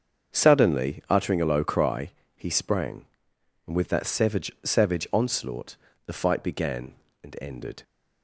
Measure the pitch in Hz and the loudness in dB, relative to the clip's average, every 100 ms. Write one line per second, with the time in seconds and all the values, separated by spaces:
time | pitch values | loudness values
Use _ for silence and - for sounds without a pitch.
0 | _ _ _ - 156 143 104 69 67 78 | _ _ _ 4 6 8 6 4 -2 -6
1 | _ 98 - 90 80 73 78 - 71 57 | _ 0 2 0 2 2 0 0 0 -2
2 | 73 _ _ _ 90 - - 101 67 52 | -8 _ _ _ -4 -4 -2 -2 -2 -8
3 | - _ _ _ _ _ - 85 87 85 | -18 _ _ _ _ _ -4 -2 0 -2
4 | - - 110 101 - _ - - 101 87 | -2 0 0 0 -6 _ -2 2 2 0
5 | - 107 123 - 65 60 - - _ _ | 0 0 0 -4 -6 -8 -10 -20 _ _
6 | - - 90 - 90 - 78 62 64 - | -12 -2 0 0 -2 -4 -4 -4 -10 -18
7 | _ _ 73 - 71 64 60 - - _ | _ _ -16 -12 -10 -10 -10 -12 -18 _
8 | _ _ | _ _